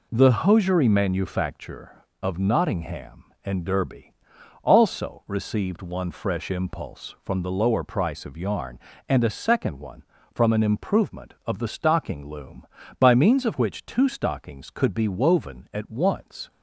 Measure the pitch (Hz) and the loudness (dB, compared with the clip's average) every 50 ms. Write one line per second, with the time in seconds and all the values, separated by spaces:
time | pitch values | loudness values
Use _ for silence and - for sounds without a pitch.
0 | _ _ 117 113 131 131 120 120 127 185 214 226 190 190 185 170 139 113 101 101 | _ _ 4 6 6 6 6 4 4 4 4 4 4 2 2 4 4 4 4 4
1 | 101 95 92 95 95 - - - 80 73 - _ - - 69 64 - - - - | 2 2 0 -2 -2 -2 -2 -2 -2 -2 -6 _ -14 -14 -12 -14 -14 -20 -20 -20
2 | _ _ _ _ - 95 87 87 95 98 113 151 - 160 107 85 82 - 85 71 | _ _ _ _ -4 -4 -2 0 0 2 2 2 2 0 -2 -4 -4 -6 -10 -10
3 | 64 57 58 - - _ _ _ _ 98 98 92 85 90 95 98 90 - - - | -10 -14 -20 -20 -20 _ _ _ _ -4 -4 -4 -2 -2 0 -2 -2 -4 -8 -18
4 | - _ _ _ _ _ _ - - - - - _ 123 160 226 117 - - - | -20 _ _ _ _ _ _ -20 -20 -20 -20 -6 _ 4 6 6 6 2 0 -8
5 | 104 - - - _ - 101 98 - - - 107 98 92 90 - 95 87 87 90 | -8 -8 -8 -14 _ -6 -6 -6 -4 -2 -4 -2 -2 -2 -6 -8 -8 -6 -6 -4
6 | 90 87 82 - - 101 87 85 - - 92 90 92 87 - - 73 62 53 - | -4 -6 -6 -4 -4 -2 -2 -2 -4 -4 -4 -2 -2 -4 -4 -8 -10 -10 -12 -16
7 | - - - _ _ - 95 95 87 92 92 95 110 123 117 92 78 - - 107 | -16 -18 -18 _ _ -4 -4 -2 -2 -2 -2 0 2 2 2 0 -2 -4 -2 -2
8 | 90 82 76 - - 71 69 80 87 98 104 87 67 64 64 - - - - - | -2 -2 -4 -6 -12 -12 -10 -6 -4 -4 -4 -4 -4 -8 -12 -16 -20 -20 -20 -20
9 | _ - 139 127 117 107 - - - - 240 226 - 95 73 67 71 67 55 52 | _ 0 2 2 2 2 -2 -2 -2 -2 -2 0 0 -6 -6 -6 -12 -14 -14 -16
10 | - _ _ _ _ _ _ - 120 113 113 110 110 107 107 - - - 202 226 | -20 _ _ _ _ _ _ 2 4 4 4 4 4 2 0 0 -2 0 2 2
11 | 202 127 - 65 62 - - _ _ - 104 101 120 110 - - - 156 160 165 | 2 0 -4 -14 -16 -18 -20 _ _ -6 -4 -4 -6 -8 -8 -2 0 0 0 0
12 | - - 82 73 71 73 76 73 67 62 60 62 - _ _ - - - - _ | -2 -4 -8 -8 -8 -10 -10 -10 -10 -12 -16 -18 -20 _ _ -20 -20 -20 0 _
13 | 131 127 120 120 147 208 254 277 233 233 156 - 120 101 - - _ - - - | 6 8 8 8 6 6 4 4 0 -2 0 0 -2 -2 -2 -8 _ -4 0 0
14 | 277 262 - - - 87 73 69 - - 71 69 67 - _ - - 117 87 113 | 0 0 0 -2 -4 -4 -4 -4 -10 -14 -14 -14 -16 -16 _ -2 -2 0 0 0
15 | 110 104 92 92 123 160 180 156 95 69 67 64 67 _ - 107 107 _ 110 117 | -2 0 0 0 2 2 2 2 0 -6 -14 -14 -18 _ -10 -10 -10 _ -6 -2
16 | 165 196 165 - - _ - - - - _ _ | 0 0 -2 -2 -10 _ -16 -16 -16 -18 _ _